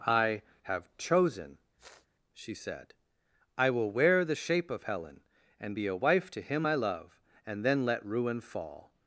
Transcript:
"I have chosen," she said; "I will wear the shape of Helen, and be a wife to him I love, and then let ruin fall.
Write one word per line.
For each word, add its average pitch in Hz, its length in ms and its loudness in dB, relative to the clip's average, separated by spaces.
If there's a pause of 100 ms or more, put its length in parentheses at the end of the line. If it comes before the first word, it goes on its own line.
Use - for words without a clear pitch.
"I 113 340 4 (200)
have 92 340 -6
chosen," 104 640 0 (760)
she - 180 -12
said; 82 420 -10 (640)
"I 131 140 4
will 113 220 0
wear 175 320 4
the 156 100 -2
shape 170 380 -2
of 107 100 -8
Helen, 82 400 -6 (380)
and 104 160 -6
be 104 120 -2
a 95 100 0
wife 165 340 2
to 110 100 -8
him 151 260 -4
I 156 120 0
love, 92 440 -4 (240)
and 104 220 -6
then 135 200 2
let 117 200 -2
ruin 120 360 -2
fall. 80 520 -10 (140)